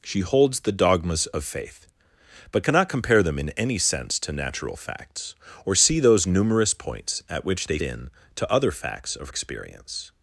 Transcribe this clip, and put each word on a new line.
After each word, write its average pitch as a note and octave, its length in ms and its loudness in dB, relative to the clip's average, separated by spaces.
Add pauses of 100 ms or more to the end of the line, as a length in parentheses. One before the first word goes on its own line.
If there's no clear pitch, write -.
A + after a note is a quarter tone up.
She - 180 -4
holds C3+ 400 4
the G#2+ 100 0
dogmas F2+ 560 2
of - 160 -6
faith, - 440 -10 (640)
but G#2 120 2
cannot F3 260 4
compare A2+ 340 4
them D#2 160 0
in D2 120 -4
any A#2 260 -2
sense - 420 -2
to - 120 -6
natural C#2 440 -6
facts - 600 -14 (300)
or G2 100 2
see D#3+ 240 4
those A2+ 280 6
numerous G#2+ 460 2
points - 560 -8
at D2+ 160 -6
which F#2 220 -2
they D#2 140 -2
in B1 280 -8 (260)
to - 160 -4
other B2+ 200 2
facts - 440 -8
of C2+ 140 -14
experience. - 840 -12 (120)